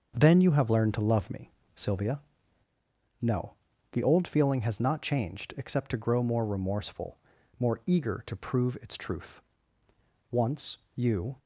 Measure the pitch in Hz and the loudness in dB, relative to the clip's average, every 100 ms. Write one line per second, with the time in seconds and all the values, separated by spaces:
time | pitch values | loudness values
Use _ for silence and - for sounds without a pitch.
0 | _ - 151 180 185 147 120 113 110 104 | _ 4 6 8 6 4 4 4 2 2
1 | 107 113 - - - _ _ - - 95 | 2 2 0 -12 -14 _ _ -6 -4 -2
2 | 104 135 _ _ _ _ _ _ _ _ | -2 -4 _ _ _ _ _ _ _ _
3 | _ _ 117 98 - _ _ _ _ 123 | _ _ -2 -2 -4 _ _ _ _ -2
4 | 117 170 175 151 139 135 110 107 123 156 | 2 2 2 0 2 0 -2 0 -2 -2
5 | - 143 92 - - - - 139 - 117 | -2 -2 -2 -8 -12 -10 -4 -4 -4 -4
6 | 117 120 120 117 110 98 95 101 - - | 0 0 0 -2 -2 -2 -2 -4 -6 -10
7 | 87 - _ _ _ _ 123 110 - 180 | -12 -12 _ _ _ _ -2 -2 0 0
8 | 127 90 - 101 - 127 123 123 - - | 0 -6 -8 -10 -4 0 0 -4 -12 -10
9 | - 80 - - _ _ _ _ _ _ | -6 -6 -8 -20 _ _ _ _ _ _
10 | _ _ _ 117 117 151 - - _ - | _ _ _ 0 0 -2 -6 -8 _ -2
11 | 120 101 104 131 | 0 0 -4 -8